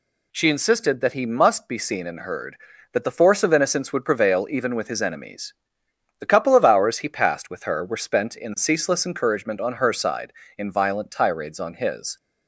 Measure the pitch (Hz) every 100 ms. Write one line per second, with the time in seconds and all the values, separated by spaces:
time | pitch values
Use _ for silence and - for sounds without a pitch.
0 | _ _ _ - 160 143 - 226 151 127
1 | 123 139 120 120 185 - _ 120 - 98
2 | 87 85 92 76 64 - - - _ 123
3 | 127 - 175 202 190 156 139 139 131 139
4 | - 127 101 92 101 135 123 120 104 107
5 | 98 76 57 50 - _ _ _ _ _
6 | _ _ - 208 269 262 143 101 104 -
7 | 147 - 101 73 - 87 - 78 92 113
8 | - 107 110 - 113 104 - 160 - 175
9 | 185 165 117 104 113 104 117 120 123 104
10 | 90 62 60 - - - 101 98 98 101
11 | 104 - 113 82 76 80 85 85 113 58
12 | - - _ _